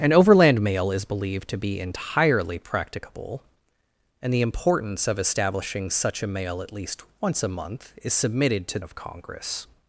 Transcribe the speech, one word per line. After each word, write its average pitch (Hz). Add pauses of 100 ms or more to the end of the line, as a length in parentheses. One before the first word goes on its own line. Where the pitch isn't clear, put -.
An 151
overland 175
mail 95
is 98
believed 98
to 101
be 98
entirely 90
practicable, - (760)
and 127
the 123
importance 117
of 104
establishing 95
such -
a 110
mail 92
at -
least 101 (180)
once 196
a 110
month 90
is -
submitted 117
to 107
of -
Congress. - (220)